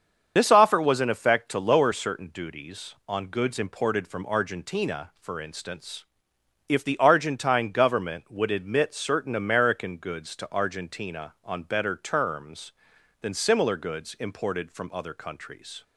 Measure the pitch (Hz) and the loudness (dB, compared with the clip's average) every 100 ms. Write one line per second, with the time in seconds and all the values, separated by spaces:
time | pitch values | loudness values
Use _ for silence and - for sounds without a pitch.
0 | _ _ _ 190 240 208 214 180 151 127 | _ _ _ 2 8 10 10 6 4 4
1 | 123 107 123 117 - 101 98 156 131 104 | 2 2 4 4 2 -2 4 6 4 0
2 | 104 - 90 85 82 76 73 95 - - | -4 -6 -10 -10 -10 -10 -16 -14 -16 -18
3 | - 98 95 120 123 120 98 - 117 107 | -6 -6 -4 -2 -2 -2 -6 -2 0 0
4 | 90 90 - 107 92 92 - 196 180 76 | -4 -10 -2 -2 0 -6 -6 -4 -4 -6
5 | 76 _ - 87 78 - - 87 - - | -10 _ -10 -10 -10 -12 -12 -12 -12 -16
6 | _ _ _ _ _ _ - 143 - 135 | _ _ _ _ _ _ -2 0 0 4
7 | 135 165 151 131 139 123 113 107 127 120 | 6 6 2 -4 0 0 0 2 4 2
8 | 90 82 _ 101 107 101 92 131 151 - | -2 -8 _ -4 -2 -2 -2 -2 -2 -4
9 | - 151 131 113 101 117 120 107 95 87 | -2 -2 -2 -4 2 4 4 2 -6 -8
10 | 95 82 78 - - 101 98 95 85 - | -8 -8 -10 -14 -4 -2 -2 -4 -10 -10
11 | 101 82 78 _ - 90 82 107 104 90 | -10 -10 -12 _ -8 -8 -4 -2 -2 -4
12 | - 156 110 76 73 78 - _ _ _ | -4 -2 -2 -4 -10 -16 -18 _ _ _
13 | _ _ 104 98 - 226 139 90 87 80 | _ _ -8 -2 2 2 2 0 -4 -8
14 | 78 - 107 - 104 90 82 - 92 92 | -10 -10 -10 -6 -4 -4 -6 -10 -10 -8
15 | 82 - - 76 - 76 - - _ | -10 -12 -12 -12 -16 -16 -16 -18 _